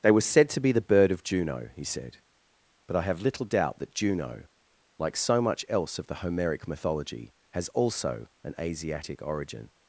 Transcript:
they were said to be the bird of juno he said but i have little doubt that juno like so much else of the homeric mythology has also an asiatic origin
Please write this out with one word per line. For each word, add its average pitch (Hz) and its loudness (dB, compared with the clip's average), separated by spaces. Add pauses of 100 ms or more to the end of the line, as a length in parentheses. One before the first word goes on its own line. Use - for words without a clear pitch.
they 110 8
were 107 8
said 147 6
to - -4
be 131 4
the 117 4
bird 98 6
of 92 -2
juno 71 -2
he 71 -10
said 62 -10 (720)
but - -4
i 87 2
have 90 -2
little 127 -2
doubt 95 0
that - -10
juno 76 -2 (500)
like 80 -2
so 120 2
much 117 -2
else 92 -2
of - -10
the - -6
homeric 87 -2
mythology 76 -6 (180)
has 87 -6
also 76 -2 (160)
an 76 -10
asiatic 78 -6
origin 71 -8 (160)